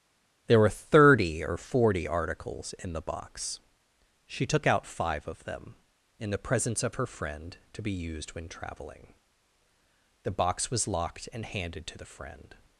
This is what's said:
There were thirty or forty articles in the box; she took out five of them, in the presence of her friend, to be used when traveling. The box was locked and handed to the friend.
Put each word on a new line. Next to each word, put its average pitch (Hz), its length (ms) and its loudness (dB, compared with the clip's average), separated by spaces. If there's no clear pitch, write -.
There 113 120 10
were 107 100 8
thirty 110 720 6
or 87 140 -2
forty 107 500 2
articles 80 640 -4
in - 180 -10
the 78 100 -6
box; - 580 -10
she - 180 -4
took - 220 2
out 113 180 2
five 82 420 -4
of - 160 -12
them, - 300 -12
in 107 100 -6
the 101 80 -2
presence 120 460 -2
of 113 100 -4
her 127 140 -4
friend, 78 500 -10
to - 80 -10
be 104 80 -4
used 82 460 -6
when 82 120 -10
traveling. - 680 -14
The 113 80 -4
box 90 400 0
was 117 160 0
locked 85 460 -4
and 110 140 -10
handed 85 420 -8
to - 100 -14
the - 80 -14
friend. 73 480 -16